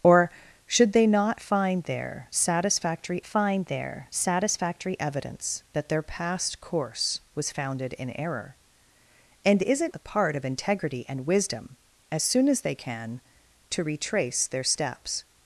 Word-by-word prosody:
Or 175 0 +9 0.3
should 240 -4 +6
they 230 -1 +8
not 210 +1 +3
find 190 -3 +1
there 130 -2 -6
satisfactory 175 -1 +1
find 200 -3 +1
there 135 -2 -6
satisfactory 185 -1 0
evidence 140 -2 -4
that 150 -1 -3
their 155 0 0
past 170 +3 -3
course - - -1
was 150 0 -2
founded 135 -3 -5
in 130 -1 -8
error? 150 -3 -6 0.9
And 200 0 +6
is 260 - +2
it 330 -1 -1
the - - -13
part 200 -8 0
of 140 - -5
integrity 135 - -2
and 135 -1 -7
wisdom, 190 -8 0 0.4
as 155 -1 +1
soon 255 +2 +5
as 275 -4 +4
they - - -2
can, 120 -2 -9 0.5
to 180 - -1
retrace 150 -6 0
their 130 0 -4
steps? - - 0
170 Hz, 145 wpm, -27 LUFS, 135-200 Hz, 0.9 s, Or